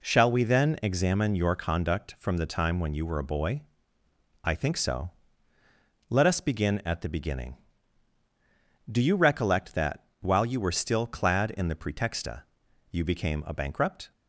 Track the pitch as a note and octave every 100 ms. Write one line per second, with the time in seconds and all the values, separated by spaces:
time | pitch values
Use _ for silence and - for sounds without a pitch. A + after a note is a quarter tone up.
0 | - B2 A#2+ B2 A2+ B2+ D3 D#3 G#2+ F2+
1 | F2+ G2 G#2+ G2 E2+ F2+ - D#2+ E2+ F2
2 | - - - F2+ D#2+ - E2 F2 D#2+ D2
3 | E2 D#2 C#2+ D2+ D#2+ D3 - _ _ _
4 | _ _ _ _ - E2 D3 E3+ - B1+
5 | F2 _ _ _ _ _ _ _ _ _
6 | _ A#2+ D3 F3 - A2 G#2 G2+ E2+ E2+
7 | E2+ D#2 D2+ C2 B1 B1 _ _ _ _
8 | _ _ _ _ _ _ _ _ - A2+
9 | C3 G3 D#3+ C#3 A2 F#2 - - D2 -
10 | _ _ F#2 F#2+ A#2 B2+ F#2+ - - A2+
11 | A#2 - F#2 F#2 G#2+ - F2 D2+ D2+ -
12 | A#2 - - A#1 _ _ _ _ _ E2+
13 | E2 F2 E2 D2+ D2 D2 C#2 - E3 -
14 | - _